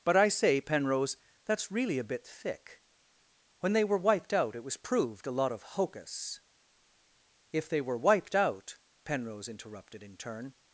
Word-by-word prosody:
"But 175 +2 +5
I 205 +2 +9
say, 195 -9 +5
Penrose, 135 -3 +1 0.3
that's 215 -2 -1
really 240 +4 0
a - - -5
bit 475 - -5
thick. - - -9 0.8
When 185 +3 +1
they 220 -1 +6
were 205 -1 +2
wiped 200 -1 +3
out 110 - +2
it 115 - -9
was 135 - -4
proved 120 - -1
a 135 - -3
lot 130 0 +1
of 110 -5 -12
hocus..." - - -4 1.1
"If 155 0 -2
they 155 -3 0
were 125 -2 -3
wiped 195 - +4
out," 195 - +1 0.2
Penrose 115 -7 -5
interrupted 105 -1 -14
in 100 -2 -18
turn. 120 +6 -10
140 Hz, 170 wpm, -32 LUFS, -, 1.1 s, I